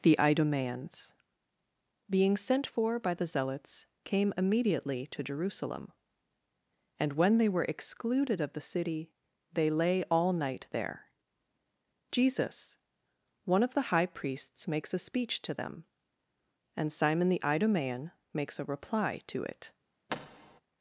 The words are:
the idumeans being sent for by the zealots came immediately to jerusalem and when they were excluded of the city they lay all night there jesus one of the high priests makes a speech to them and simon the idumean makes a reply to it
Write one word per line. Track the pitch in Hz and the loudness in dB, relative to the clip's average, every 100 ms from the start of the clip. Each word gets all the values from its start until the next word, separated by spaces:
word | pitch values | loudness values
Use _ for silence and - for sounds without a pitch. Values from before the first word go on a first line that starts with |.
the | 170 156 | 6 6
idumeans | 151 151 151 143 127 123 143 - - _ _ _ _ _ _ _ _ _ - | 6 6 4 2 -2 -4 -8 -12 -16 _ _ _ _ _ _ _ _ _ -2
being | 190 190 202 | 2 4 2
sent | - 262 277 | 2 0 0
for | - 226 233 | -2 -2 0
by | 196 | -2
the | 175 170 | -2 -2
zealots | 139 131 135 - - - _ | 0 -2 -4 -8 -10 -12 _
came | - 196 202 - | -2 0 2 2
immediately | 190 220 233 151 135 127 135 | 2 2 2 0 -2 -4 -6
to | - | -8
jerusalem | 135 143 190 - 127 - - _ _ _ _ _ _ _ _ _ _ _ | -6 -4 -4 -4 -6 -6 -10 _ _ _ _ _ _ _ _ _ _ _
and | 147 143 | -2 4
when | 185 226 | 4 6
they | 220 | 4
were | 180 | 2
excluded | - 156 - - 233 254 277 180 | -2 -4 -8 -6 -2 0 0 0
of | 147 | -2
the | 151 | -4
city | - 180 170 160 160 _ _ _ _ | -4 -4 -2 -4 -8 _ _ _ _
they | 170 156 | 0 2
lay | 156 170 185 | 2 2 2
all | - 165 180 | 2 2 2
night | 175 139 131 - | 0 -2 -4 -6
there | 120 - - - _ _ _ _ _ _ _ _ _ _ | -4 -4 -8 -16 _ _ _ _ _ _ _ _ _ _
jesus | - 254 254 131 - - - _ _ _ _ _ _ | 2 2 2 -2 -4 -10 -12 _ _ _ _ _ _
one | - 185 | 0 2
of | 254 | 2
the | 285 254 | 0 0
high | 170 180 | 0 0
priests | - 143 135 - - - | -4 -6 -6 -10 -8 -4
makes | 156 - | -4 -2
a | 185 | -2
speech | - - 233 - | -2 -2 -2 -4
to | - | -4
them | 139 - - - _ _ _ _ _ _ _ _ - | -6 -6 -10 -18 _ _ _ _ _ _ _ _ -4
and | 151 | -2
simon | - 151 160 180 | 2 2 4 4
the | 185 | 2
idumean | 147 156 220 196 135 123 160 _ _ | 2 2 2 2 0 -4 -8 _ _
makes | 156 143 - | -6 -6 -6
a | |
reply | 139 139 - 220 170 - - | -6 -8 -4 -2 -2 -4 -6
to | - | -6
it | - - - _ _ _ _ - - - - - _ _ | -6 -8 -18 _ _ _ _ -10 -10 -20 -20 -20 _ _